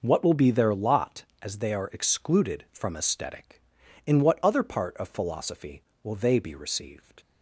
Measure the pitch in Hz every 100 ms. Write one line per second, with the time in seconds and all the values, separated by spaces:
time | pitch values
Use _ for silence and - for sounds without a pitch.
0 | 120 147 175 151 131 117 110 98 107 135
1 | - - _ _ 107 101 110 101 95 110
2 | - - - 185 127 76 - - 101 80
3 | - - 69 69 _ _ _ _ - -
4 | - 147 143 - 196 269 - 123 90 -
5 | 98 - 87 78 - - 73 71 _ _
6 | 110 104 120 123 82 71 - - 69 71
7 | _ - _ _